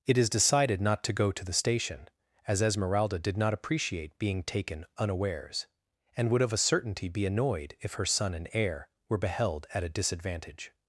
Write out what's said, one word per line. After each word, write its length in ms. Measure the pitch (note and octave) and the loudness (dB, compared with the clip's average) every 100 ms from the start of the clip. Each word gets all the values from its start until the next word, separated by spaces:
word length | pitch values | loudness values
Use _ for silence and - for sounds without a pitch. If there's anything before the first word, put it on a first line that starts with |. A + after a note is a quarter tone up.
It 120 | - B2 | 4 4
is 120 | A2 | 4
decided 520 | A2+ - C#3+ C3+ F#2+ | 4 4 4 4 4
not 240 | G#2 G#2+ | 2 2
to 80 | - | 0
go 180 | G#2+ G2+ | 2 2
to 140 | - | 0
the 80 | F2+ | -2
station, 560 | F#2 B2 A#2 - C#2+ - _ _ _ - | 0 2 0 -2 -8 -14 _ _ _ -2
as 140 | G2 | 2
Esmeralda 560 | A2 G#2 F#2 G2+ G#2+ F#2 | 2 2 2 2 2 0
did 180 | G2+ G2 | -2 0
not 180 | G#2+ | 0
appreciate 640 | G#2+ - D#3+ - F2 D#2 _ | 0 -2 -2 -2 -4 -8 _
being 260 | G#2+ F#2+ | -2 0
taken 420 | - G#2 - D#2 - - | -2 -4 -4 -8 -10 -4
unawares, 720 | G#2+ F#2 G2 D#2 C2 - - _ _ _ _ - | -2 0 -2 -2 -6 -10 -10 _ _ _ _ -2
and 140 | A#2 | 2
would 120 | B2 | 4
of 120 | B2 | 2
a 40 | A2 | 2
certainty 500 | - D#3+ A2+ F#2+ F#2 | 2 0 0 -6 -4
be 180 | F#2+ G2 | -2 0
annoyed 500 | G2+ C#3 F2+ D2 - | 2 0 -2 -6 -10
if 140 | - | -8
her 120 | - F#2+ | -4 -2
son 280 | - G2+ | 0 0
and 140 | E2 E2+ | -4 -4
heir 340 | A2+ G2+ D2 - _ _ | 0 0 -2 -12 _ _
were 100 | A2 | -2
beheld 480 | F#2 F2 A2 D2+ - | 0 0 -2 -2 -4
at 100 | G2+ | -4
a 60 | F2 | -2
disadvantage. 840 | D#2+ F#2 E2+ F#2 E2+ - D2+ - _ | -2 -2 -4 -6 -6 -10 -14 -18 _